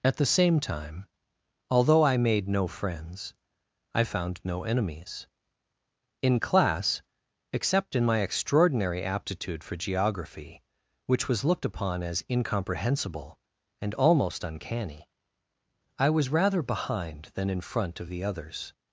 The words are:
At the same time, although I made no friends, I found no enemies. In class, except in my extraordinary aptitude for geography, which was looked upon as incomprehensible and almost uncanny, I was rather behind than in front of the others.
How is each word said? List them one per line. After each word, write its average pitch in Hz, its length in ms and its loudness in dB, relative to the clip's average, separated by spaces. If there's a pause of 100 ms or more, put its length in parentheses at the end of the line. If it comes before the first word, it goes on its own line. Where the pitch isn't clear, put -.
At 135 140 2
the 143 80 2
same 170 340 4
time, 76 460 -6 (640)
although 135 340 6
I 131 140 4
made 110 300 2
no 98 180 2
friends, 87 720 -6 (580)
I 117 100 2
found 90 400 -4
no 90 200 -4
enemies. 95 640 -4 (960)
In 127 160 4
class, 104 640 2 (500)
except - 420 -2
in 120 80 4
my 113 180 4
extraordinary 104 800 2
aptitude 95 600 -4
for - 120 -6
geography, 92 880 -4 (420)
which 127 220 0
was 117 160 0
looked 170 220 0
upon 90 360 -2
as 85 260 -4
incomprehensible 98 1080 -2 (420)
and 104 140 -2
almost 135 500 2
uncanny, 80 640 -8 (920)
I 139 100 4
was 156 200 2
rather 170 340 2
behind 87 720 -4
than 98 160 0
in 92 100 0
front 92 380 -2
of 85 100 -8
the 87 160 -6
others. 85 500 -8 (200)